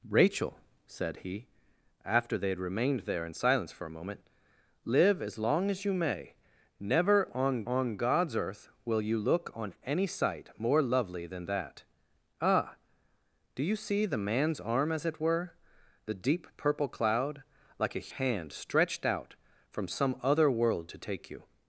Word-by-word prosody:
"Rachel," - - +4 0.3
said - - -5
he, 100 +6 -8 0.6
after 120 +1 +2
they 100 - -1
had 95 -1 -2
remained 115 +8 0
there 85 -2 -3
in 80 -1 -10
silence - - +3
for - - -10
a 80 0 -10
moment, 95 +5 -9 0.6
"live 180 - +5
as - - -6
long 150 - +2
as 195 0 -3
you 200 - +2
may, 170 -6 -1 0.5
never 185 - +4
on 130 -3 +1
on 125 -3 0
God's 145 - +2
earth 105 +2 -3 0.2
will 115 -2 +1
you 110 +1 0
look 170 +11 +1
on 110 -5 -6
any 175 +9 +1
sight - - -2
more 130 +8 +4
lovely 105 -10 -1
than 90 -1 -8
that. 100 -3 -4 0.6
Ah! - - +3 0.8
do 130 - -4
you 200 +9 +1
see 210 0 0
the 180 - -1
man's 130 +10 +1
arm, 135 +7 +1
as 160 +1 -2
it 160 -1 -2
were; 165 +2 0 0.5
the 110 -1 -3
deep 145 - 0
purple 145 -1 +1
cloud, 125 +6 0 0.3
like - - 0
a - - -6
hand 105 - -2
stretched - - +1
out - - -1 0.4
from 95 -4 -4
some 130 +7 0
other 145 +3 +5
world 115 -8 +1
to - - -11
take - - -7
you? - - -11
125 Hz, 165 wpm, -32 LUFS, 105-160 Hz, 0.8 s, live